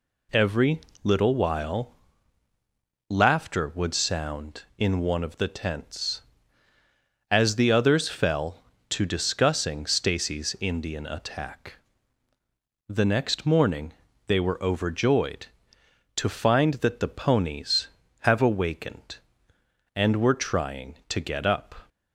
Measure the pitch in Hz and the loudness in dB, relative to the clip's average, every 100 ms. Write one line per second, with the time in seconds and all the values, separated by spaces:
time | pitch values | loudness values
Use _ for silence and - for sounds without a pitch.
0 | _ _ _ 113 104 110 135 156 - _ | _ _ _ 2 2 4 2 0 -8 _
1 | 101 98 104 131 85 78 76 95 123 _ | 0 4 4 2 0 0 -4 -4 -6 _
2 | _ _ _ _ _ _ _ _ _ _ | _ _ _ _ _ _ _ _ _ _
3 | _ 98 107 156 - 92 76 87 87 - | _ 4 4 4 -2 -4 -4 -2 -2 -2
4 | - 85 76 73 76 - - _ 104 92 | -2 -2 -4 -8 -12 -16 -20 _ 0 2
5 | 87 87 85 - 95 - 98 76 - - | 0 -2 -4 -4 -6 -4 -6 -6 -10 -10
6 | - - _ _ _ _ _ _ _ _ | -8 -8 _ _ _ _ _ _ _ _
7 | _ _ _ 104 113 107 120 113 123 156 | _ _ _ 2 2 2 4 6 4 2
8 | 156 - 85 73 80 90 _ _ _ - | 0 -2 0 0 -4 -10 _ _ _ -4
9 | 92 85 - - 135 156 - 76 76 - | -2 -2 -4 0 0 0 -6 -6 -4 -2
10 | 98 85 - 76 76 - 98 85 80 78 | 0 -2 -4 -6 -8 -6 -4 -4 -6 -8
11 | 76 76 - - 71 - - - _ _ | -8 -10 -10 -12 -12 -14 -20 -20 _ _
12 | _ _ _ _ _ _ _ _ - 104 | _ _ _ _ _ _ _ _ -6 2
13 | 101 107 - - 151 160 127 76 78 - | 2 2 -2 -4 2 4 4 0 -10 -16
14 | _ _ - 98 90 90 92 87 87 82 | _ _ 0 2 2 0 -2 -2 -4 0
15 | 120 139 73 - - _ _ _ _ _ | 2 2 0 -8 -18 _ _ _ _ _
16 | _ - 101 - 113 123 156 135 120 - | _ -4 -4 0 2 4 2 2 -2 -2
17 | 92 - - 120 82 73 - - - _ | -6 -2 2 2 2 -6 -4 -4 -4 _
18 | _ _ - 113 123 101 85 80 - - | _ _ 0 4 2 2 -2 -2 -12 -14
19 | _ - _ _ _ _ _ _ _ 98 | _ -20 _ _ _ _ _ _ _ 0
20 | 104 107 120 131 - 90 69 69 65 71 | 2 4 2 2 0 -2 -2 -8 -14 -18
21 | _ - 80 71 90 101 - - - _ | _ -6 -4 -2 0 -2 -4 -20 -20 _
22 | _ | _